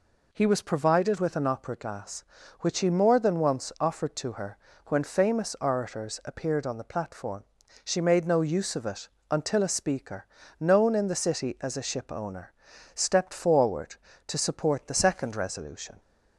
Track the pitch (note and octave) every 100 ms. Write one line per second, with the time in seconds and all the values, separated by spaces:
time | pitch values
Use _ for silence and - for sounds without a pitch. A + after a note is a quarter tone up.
0 | _ _ _ - G#3 G3+ - D#3 D#3 E3+
1 | F#3 F#3+ F3 D#3 C3+ C3 - A#2 A2+ G2+
2 | - - _ - - - E3+ - F#3+ F3
3 | G#3 B3 A3 E3+ D3+ C3 - - D#3+ -
4 | D3+ - B2 A2 G2+ - _ _ - D3
5 | C#3+ - G3+ A#3 G#3 - C#3+ B2+ A#2 A2
6 | A2 - - - D#3+ D3+ C3+ A2+ - F3
7 | D3+ - A2+ G2+ _ _ _ - - F3+
8 | E3+ F3 E3 E3 D#3 F3 G3 D3+ A2+ G2
9 | - _ _ D3+ - G#3+ F#3+ - - C3+
10 | - G2 - _ - _ D#3+ G3 A3+ A3
11 | G3+ F3+ F3 D#3 B2+ - C3+ C3+ - C3
12 | - F#2 G#2 F#2 F2 _ _ - - -
13 | - F#3 F#3 - F3 D3+ A#2+ D#2+ - -
14 | _ - - D3+ - - D#3+ C#3+ - B2+
15 | F#3 - A#2+ A2 F#2+ - D2+ - - -
16 | _ _ _